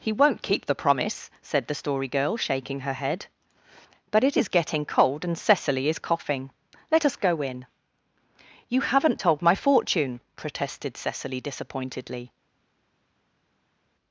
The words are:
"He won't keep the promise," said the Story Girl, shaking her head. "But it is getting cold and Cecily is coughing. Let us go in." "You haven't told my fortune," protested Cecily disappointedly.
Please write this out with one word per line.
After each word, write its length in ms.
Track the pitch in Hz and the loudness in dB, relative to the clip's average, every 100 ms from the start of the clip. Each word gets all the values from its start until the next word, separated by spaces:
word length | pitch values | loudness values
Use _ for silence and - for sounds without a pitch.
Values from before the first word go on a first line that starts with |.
"He 100 | - | -4
won't 300 | 214 285 - | 2 2 2
keep 240 | - - | -4 -4
the 160 | - 143 | -2 0
promise," 480 | 143 139 - - - _ | 2 2 0 -6 -16 _
said 240 | - 143 131 | -2 -2 -2
the 80 | |
Story 320 | 147 - 135 135 | -6 -2 -2 -2
Girl, 280 | 139 143 | 0 0
shaking 440 | 226 - 135 - 135 | -2 -2 -4 -4 -6
her 140 | 135 | -6
head. 340 | 135 139 180 - _ _ _ _ - - _ _ | -4 -4 -4 -8 _ _ _ _ -20 -20 _ _
"But 140 | 214 | 2
it 120 | 262 | 4
is 120 | 320 240 | 2 2
getting 360 | 180 156 156 | 0 0 -4
cold 400 | 151 - 143 147 | 0 2 2 2
and 140 | 175 165 | -4 -2
Cecily 520 | - 196 - 135 139 | 2 2 2 0 0
is 100 | 160 | -2
coughing. 500 | - 165 - 135 135 _ _ - _ | -2 -2 0 -4 -4 _ _ -20 _
Let 160 | 320 | 2
us 100 | 294 | 2
go 280 | - 185 160 | 2 0 0
in." 240 | 139 127 127 _ _ _ _ _ _ _ - - _ | -2 -6 -12 _ _ _ _ _ _ _ -20 -20 _
"You 140 | 254 | 0
haven't 400 | - 269 - - | 2 2 4 2
told 240 | 180 151 | 2 4
my 140 | 175 190 | 4 4
fortune," 640 | 277 277 - 170 135 123 _ - | 4 4 4 0 0 -4 _ -10
protested 600 | 147 - 139 - 139 - | -10 -6 -6 -4 -8 -4
Cecily 440 | - - 135 127 | -6 -6 -6 -6
disappointedly. 920 | 143 - 131 135 131 - 127 123 123 _ _ _ _ _ _ _ _ _ _ _ _ _ _ _ _ _ _ | -6 -10 -8 -6 -6 -8 -8 -10 -10 _ _ _ _ _ _ _ _ _ _ _ _ _ _ _ _ _ _